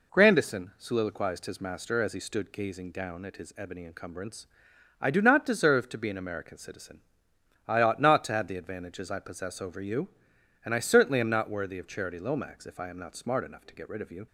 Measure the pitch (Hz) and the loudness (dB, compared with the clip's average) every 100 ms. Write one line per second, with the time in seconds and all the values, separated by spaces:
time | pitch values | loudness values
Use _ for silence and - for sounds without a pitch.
0 | _ 180 214 170 - 101 90 _ - 120 | _ 8 10 8 4 -6 -8 _ -2 0
1 | 107 - 98 87 - 95 95 90 - 117 | 0 0 -2 -2 -8 -8 -8 -8 -4 -2
2 | 104 98 - 110 92 - 101 92 90 90 | -2 -4 -6 -6 -6 -6 -8 -8 -10 -8
3 | 92 85 98 - 85 - 98 90 85 82 | -8 -8 -12 -12 -16 -12 -12 -12 -14 -14
4 | 87 87 107 - - _ _ _ _ _ | -12 -10 -10 -12 -20 _ _ _ _ _
5 | 127 165 226 294 294 214 160 131 - 113 | 0 4 6 6 2 2 4 4 0 -6
6 | 107 95 92 82 - - - - - 80 | -6 -4 -6 -8 -10 -16 -16 -16 -18 -20
7 | _ _ _ _ _ _ - 113 113 110 | _ _ _ _ _ _ 0 4 4 6
8 | 147 151 - 110 92 92 87 92 87 - | 6 6 2 -4 -4 -8 -8 -10 -10 -10
9 | 90 98 - 92 92 - 95 95 98 117 | -8 -8 -10 -8 -8 -6 -10 -8 -4 -4
10 | 190 _ _ _ _ _ 110 117 - 240 | -4 _ _ _ _ _ -4 -4 6 6
11 | 226 135 113 113 107 104 98 92 85 - | 6 2 2 0 0 -6 -6 -8 -10 -6
12 | 92 85 104 143 76 - - - 90 87 | -6 -6 -4 -4 -6 -12 -16 -12 -10 -10
13 | 85 - 120 127 76 73 - - 82 107 | -14 -12 -4 -4 -4 -14 -20 -18 -12 -10
14 | 92 85 110 | -10 -12 -14